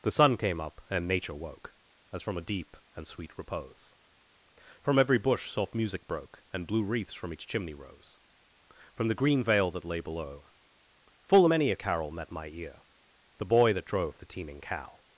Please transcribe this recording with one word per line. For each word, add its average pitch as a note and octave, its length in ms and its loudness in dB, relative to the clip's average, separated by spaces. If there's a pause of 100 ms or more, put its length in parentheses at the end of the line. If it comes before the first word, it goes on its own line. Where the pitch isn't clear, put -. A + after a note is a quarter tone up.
The G#2+ 80 2
sun C#3+ 240 6
came F#2 240 -2
up, D#2 300 -8
and F2+ 180 -2
nature F2+ 280 -2
woke, D#2 400 -12 (360)
As F#2 120 -8
from G2+ 120 -6
a E2+ 60 -4
deep F#2 340 -6 (200)
and D#2 100 -12
sweet - 320 -12
repose; - 560 -10 (880)
From C#3+ 160 4
every C3 220 6
bush B2 320 0
soft - 240 -4
music G#2+ 320 -2
broke, D2+ 440 -8
And F2+ 140 -6
blue G#2+ 180 0
wreaths G#2 300 -4
from - 180 -8
each - 140 -12
chimney F2 300 -6
rose. - 440 -18 (760)
From A2+ 140 0
the A2 60 2
green C#3 280 2
vale G2+ 280 4
that E2+ 140 -6
lay E2+ 140 -4
below. D#2+ 460 -8 (760)
Full F#3+ 240 8
a E3+ 40 8
many D#3 260 4
a F2+ 40 0
carol E2 360 -2
met D#2+ 180 -10
my D#2+ 160 -8
ear; D#2 360 -10 (560)
The G#2 60 -6
boy A2+ 280 6
that F#2 120 -2
drove F2 340 -2
the - 60 -18
teeming D2 360 -10
cow. C#2+ 400 -10 (160)